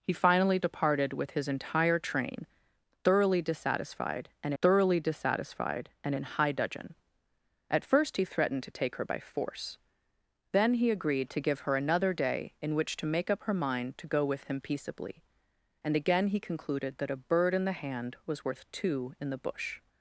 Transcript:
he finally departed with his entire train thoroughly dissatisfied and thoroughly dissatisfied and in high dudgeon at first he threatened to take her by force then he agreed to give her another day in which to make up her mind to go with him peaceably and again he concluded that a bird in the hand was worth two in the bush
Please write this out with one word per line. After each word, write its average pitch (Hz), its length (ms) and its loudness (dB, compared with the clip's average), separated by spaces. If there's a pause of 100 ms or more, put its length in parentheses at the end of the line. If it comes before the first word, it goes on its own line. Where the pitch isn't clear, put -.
he - 120 0
finally 185 460 6
departed 143 540 2
with 143 180 -4
his 139 160 -2
entire 160 520 2
train - 480 -4 (560)
thoroughly 190 380 4
dissatisfied - 880 -4 (140)
and 147 180 -2
thoroughly 185 380 6
dissatisfied - 920 -2 (140)
and 139 100 0
in 139 100 -2
high 147 280 0
dudgeon 135 440 -4 (720)
at 151 160 0
first 294 320 2
he 190 80 0
threatened 139 380 -2
to - 80 -14
take - 240 -4
her 120 100 -4
by - 140 -4
force - 580 -6 (760)
then 220 220 4
he 240 160 2
agreed 147 400 0
to 156 100 -2
give 143 220 0
her 139 140 0
another 170 380 0
day 131 480 -2
in 151 120 -2
which 151 220 -2
to - 100 -8
make 160 240 -2
up 196 140 -2
her 208 100 0
mind 131 460 -2
to 156 80 -14
go 147 180 2
with 139 200 -4
him 135 140 -4
peaceably - 600 -6 (640)
and 151 120 0
again 180 340 2
he 202 100 0
concluded 139 580 -6
that 139 140 -4
a 135 100 -6
bird 175 320 2
in 190 100 0
the 190 140 -2
hand 123 380 -6 (100)
was 151 180 -6
worth - 280 -6
two 135 480 -2
in 143 100 -4
the 135 80 -4
bush - 440 -8 (180)